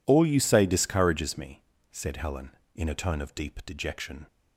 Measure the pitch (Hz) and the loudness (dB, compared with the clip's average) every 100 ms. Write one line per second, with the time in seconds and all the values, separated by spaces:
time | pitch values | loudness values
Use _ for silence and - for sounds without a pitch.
0 | - 147 165 143 - 113 98 90 - 98 | 6 4 6 2 4 4 6 2 0 2
1 | 90 76 73 - 69 71 _ _ _ - | 2 2 -4 -8 -14 -16 _ _ _ -10
2 | - 69 76 69 67 _ _ - 80 73 | -8 -6 -8 -8 -12 _ _ -6 -6 -4
3 | 95 78 69 - 73 - - 73 78 - | -4 -4 -6 -8 -10 -10 -14 -8 -8 -8
4 | - 71 76 _ _ | -12 -14 -18 _ _